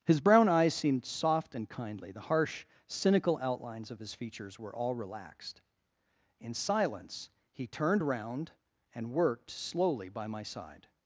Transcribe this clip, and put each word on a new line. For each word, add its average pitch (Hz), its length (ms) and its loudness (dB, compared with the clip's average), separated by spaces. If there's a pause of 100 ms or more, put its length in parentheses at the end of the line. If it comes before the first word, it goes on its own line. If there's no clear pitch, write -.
His 160 160 6
brown 208 300 8
eyes 165 240 4
seemed 135 320 2
soft 160 500 0
and 110 140 -6
kindly, 104 420 -8
the 101 100 -12
harsh, - 440 -2 (220)
cynical 190 540 4
outlines 120 500 -4
of 110 80 -10
his 107 140 -12
features 107 440 -10
were 104 180 -12
all 123 200 -2
relaxed. 98 680 -10 (760)
In 117 140 -10
silence 123 760 -2 (220)
he 127 160 -8
turned 180 360 0
round 127 500 -4 (420)
and 117 180 -6
worked 135 380 0
slowly 156 600 -2
by 107 180 -8
my 107 160 -8
side. 78 440 -14 (180)